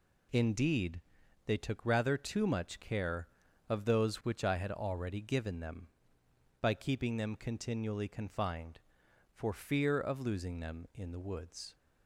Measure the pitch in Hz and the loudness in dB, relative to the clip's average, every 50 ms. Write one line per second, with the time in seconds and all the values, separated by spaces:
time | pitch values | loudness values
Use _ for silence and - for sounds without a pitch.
0 | _ _ _ _ _ _ - 120 120 113 107 107 135 160 160 120 92 85 85 87 | _ _ _ _ _ _ 2 4 4 4 4 4 2 2 4 2 0 -2 -4 -8
1 | _ _ - - - - _ _ _ - 107 98 - - 107 - - 117 117 117 | _ _ -20 -20 -20 -20 _ _ _ -2 -2 0 0 -4 -4 -2 2 4 4 4
2 | 117 131 139 135 - - - 208 214 190 135 90 85 - - - - - 113 104 | 4 2 0 0 -2 -2 0 2 2 4 2 2 0 -4 -8 -14 -6 -2 0 0
3 | 92 85 85 85 85 - _ _ _ _ _ _ _ - 113 104 101 117 113 113 | 2 0 0 -2 -4 -8 _ _ _ _ _ _ _ -2 -2 0 4 4 6 6
4 | 110 110 101 - - 117 113 - - 98 95 87 95 101 101 - 107 98 92 87 | 6 4 0 -2 -2 -4 -2 0 2 2 2 2 0 -4 -4 -4 -2 -2 -2 -2
5 | 87 90 95 104 104 113 131 131 110 107 90 82 82 80 80 82 85 - _ _ | -2 -4 -4 -4 -2 0 -2 0 0 -2 -4 -4 -4 -6 -6 -8 -12 -16 _ _
6 | _ _ _ _ _ _ _ _ _ _ _ _ - 113 107 - - 139 135 120 | _ _ _ _ _ _ _ _ _ _ _ _ 2 2 2 2 0 0 0 2
7 | 131 120 117 113 107 107 107 - - 120 117 107 - - 117 113 110 107 104 104 | 0 0 0 0 0 -2 -4 -4 -4 -4 -4 -4 -2 -2 -2 0 0 -2 0 -2
8 | 104 104 - - 107 95 - - 107 90 85 80 82 82 80 - _ _ _ _ | -2 -4 -4 -6 -8 -6 -2 -2 0 0 -2 -4 -8 -10 -14 -18 _ _ _ _
9 | _ _ _ _ _ _ _ - - 110 95 - - - 143 143 143 143 143 139 | _ _ _ _ _ _ _ -4 -2 -2 -2 -2 -4 0 2 2 4 4 2 2
10 | - - 135 135 131 120 104 90 87 90 87 85 82 80 80 82 87 - _ - | 0 -2 -2 -2 0 0 0 0 0 -4 -4 -4 -4 -6 -6 -8 -10 -12 _ -8
11 | 98 87 85 90 90 98 95 80 85 82 - - - - - _ _ _ _ _ | -8 -6 -6 -6 -4 -4 -6 -6 -6 -10 -12 -12 -12 -12 -14 _ _ _ _ _
12 | _ | _